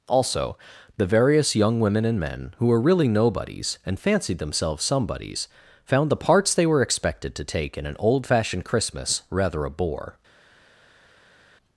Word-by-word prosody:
Also, 130 -1 0 0.4
the 105 - +1
various 130 +10 +4
young 110 +2 +3
women 110 0 +2
and 115 -1 0
men, 65 -5 -8
who 120 - -1
were 115 -1 +4
really 165 0 +4
nobodies, 115 +1 -1
and 95 +1 -5
fancied 195 - 0
themselves 75 +1 -3
somebodies, 135 -7 -2 0.4
found 145 +3 +2
the - - +2
parts 200 0 +4
they 180 - +3
were 155 -4 +3
expected 120 - -2
to - - -7
take - - -5
in 70 - -8
an 75 - -8
old 125 +5 +2
fashioned 110 -9 0
Christmas - - -1
rather 90 -6 -2
a - - -6
bore. 85 +5 -6
110 Hz, 160 wpm, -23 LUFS, 90-135 Hz, 0.4 s, various